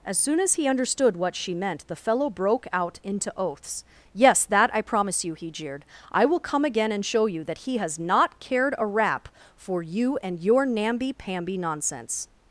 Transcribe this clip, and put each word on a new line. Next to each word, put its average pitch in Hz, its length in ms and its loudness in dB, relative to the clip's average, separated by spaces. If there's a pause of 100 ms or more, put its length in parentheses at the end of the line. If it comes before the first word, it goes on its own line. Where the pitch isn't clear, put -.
As 190 140 -4
soon 311 220 2
as 381 160 2
he 302 120 0
understood 254 480 2
what 175 200 -2
she - 180 -6
meant, 175 340 -6
the 170 80 -8
fellow 254 340 0
broke 196 440 0
out 180 300 -2
into 202 340 -4
oaths.' - 460 -6 (300)
Yes, 220 320 6
that 214 280 4
I 220 80 0
promise 202 420 -2
you!' 165 120 -6
he 165 160 -10
jeered.' 147 340 -10 (260)
I 202 140 6
will 330 140 2
come 285 260 0
again 220 260 0
and 202 140 -2
show 226 220 2
you 160 160 -4
that 156 160 -6
He 254 180 -4
has 165 220 -4
not 196 400 2
cared - 380 0
a 220 80 0
rap 202 440 0 (260)
for 180 280 -4
you 233 400 0
and 180 180 -6
your 240 240 4
namby 233 480 -2
pamby 185 440 -6
nonsense.' 151 680 -6 (240)